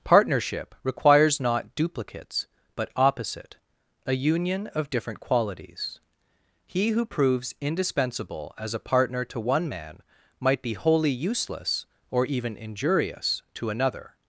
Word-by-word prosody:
Partnership - - +4
requires 145 +3 +6
not 120 -2 -1
duplicates, 155 - -3 0.3
but - - -3
opposite 130 -6 +1 0.5
a 130 - 0
union 175 +9 +1
of 155 -2 -3
different 120 -5 -4
qualities. 115 -6 -2 0.7
He 195 +5 0
who 230 +1 +1
proves 130 - +1
indispensable 140 - -2
as 110 +1 -5
a 115 - -3
partner 130 0 +2
to 125 - -7
one 135 +9 +1
man 75 - -9 0.4
might 130 0 +2
be 120 -3 -3
wholly 160 +4 +3
useless, 175 - -1 0.2
or 125 0 +2
even 120 -5 -3
injurious, 110 -1 0
to 115 - -4
another. 130 +4 -2
130 Hz, 125 wpm, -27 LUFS, 120-155 Hz, 0.7 s, requires